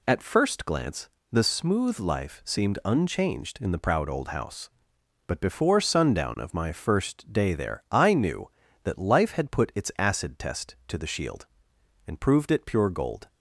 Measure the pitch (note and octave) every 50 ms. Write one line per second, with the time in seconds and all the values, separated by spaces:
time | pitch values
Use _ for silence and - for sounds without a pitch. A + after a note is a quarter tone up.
0 | _ - B2+ - - - - A3 C#4+ C4 - - - - D#2+ C#2 B1 C2 - -
1 | - _ _ _ _ _ - A#2 A2 - - - - E3+ G3 A#3 B3+ B3 A3+ -
2 | G2+ E2+ D2 C2+ C#2 D2 - - _ - - G#2 G2+ G2+ G2+ - _ F#2+ A2+ D3
3 | F3+ F3 - - F#3+ F3 - - - - - - B2+ G2 F2 D#2+ - F2+ E2 D#2+
4 | D2 C#2+ C2+ C2+ C2 - D2+ C#2+ A#1 - - - - - _ _ _ _ _ _
5 | _ _ _ _ _ - F3 - - F#3 - - D#3 E3+ G3+ G#3 G3 - - E3
6 | E3 D3+ A2+ E2 C#2+ A#1+ A#1 A1+ A#1+ - - E2+ E2 D#2+ D#2 - - - G#2 G2
7 | - - - - - - G#2+ A2 G2+ F#2+ E2 C#2+ C2+ G#1+ A1 - _ _ - A#2+
8 | E3 G#3 G#3 D3+ G#2 E2 A1+ G1+ G#2 - _ _ _ _ _ _ _ F#2+ - -
9 | F#2+ G2 A#2 D#3+ G#3+ A3 - - D3+ C#3 - - A#2 - _ G2+ - - - -
10 | F#2+ G2+ F#2+ - - D2 C2 _ - C2+ A#1 - - - - _ _ - - D#2
11 | D#2+ D#2 - - D2 A1+ G1+ - - _ _ _ _ _ _ _ _ _ _ _
12 | _ - D#2 - - C3+ C#3 D3+ D3 - D#3+ - _ - - A2 G#2 G2 F2 D2+
13 | C2 A#1+ G#1+ - - _ _ _